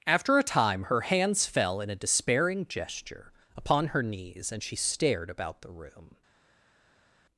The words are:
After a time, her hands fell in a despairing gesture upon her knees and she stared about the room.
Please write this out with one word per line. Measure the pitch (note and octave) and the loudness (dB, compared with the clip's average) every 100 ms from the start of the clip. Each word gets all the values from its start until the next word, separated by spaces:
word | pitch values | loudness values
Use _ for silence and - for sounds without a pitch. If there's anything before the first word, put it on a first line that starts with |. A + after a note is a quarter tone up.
| - | 4
After | E3+ - C#4 | 2 6 4
a | |
time, | C4+ C#3+ A2 F#2+ | 4 4 4 2
her | F#2+ A#2+ | 0 0
hands | - F#3 G3 G3+ - | 2 2 2 0 0
fell | C#3 F#2 F#2+ | 0 0 -2
in | G#2 | -6
a | G2 | -6
despairing | - - - B2 F3 F#3+ E3+ | 0 0 2 2 2 -2 -6
gesture | - E2+ - - - - _ _ | -6 -6 -10 -12 -16 -18 _ _
upon | - - D3 D3 | -14 0 2 2
her | D3 | -2
knees | A2+ G2 F2+ F2 F#2+ | -2 -6 -10 -10 -8
and | A2 | -8
she | - - | -8 -4
stared | - - D3+ F#2+ E2+ | -4 2 2 2 -4
about | F2+ E2+ - | -6 -8 -8
the | - | -16
room. | F2 D2 - E2 - _ _ _ _ _ _ _ _ _ _ _ | -16 -16 -18 -20 -20 _ _ _ _ _ _ _ _ _ _ _